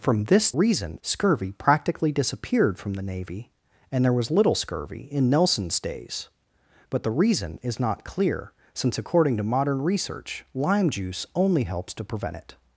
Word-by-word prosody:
From 110 -6 +2
this 210 - +5
reason 210 +4 +1
scurvy 150 - +1
practically 150 - +2
disappeared 140 - +1
from 100 -2 -6
the 95 - -6
Navy, 95 +3 -8 0.4
and 130 -1 +2
there 125 -1 +4
was 120 0 0
little 200 +6 +5
scurvy 120 +4 -5
in 135 -3 +2
Nelson's 140 - +3
days; - - -7 0.6
but - - -2
the 110 - -1
reason 190 - +1
is 120 0 -4
not 110 -8 -2
clear, - - -2 0.2
since, 125 -2 -1
according 140 +1 +2
to - - -1
modern 135 +5 0
research, 185 +4 -3
lime 180 +7 +2
juice 95 -7 -5
only 180 -7 +3
helps 90 -2 -6
to 110 - -8
prevent 105 0 -6
it. - - -17
130 Hz, 165 wpm, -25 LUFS, 105-170 Hz, 0.6 s, this